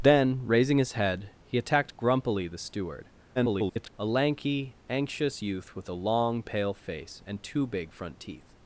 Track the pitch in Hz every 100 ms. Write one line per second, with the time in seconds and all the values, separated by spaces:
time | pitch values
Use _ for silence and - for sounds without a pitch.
0 | 139 147 131 131 117 117 131 143 131 113
1 | 98 92 101 - - 123 - 147 139 -
2 | 117 131 123 101 87 85 - 104 90 71
3 | - - - 123 120 98 98 - - -
4 | 107 123 147 147 147 139 131 - - 127
5 | 139 - 147 - 101 95 - - - 90
6 | 98 117 117 117 - 104 101 98 - 78
7 | 71 - - 101 - 147 131 101 82 -
8 | 90 - - 78 - -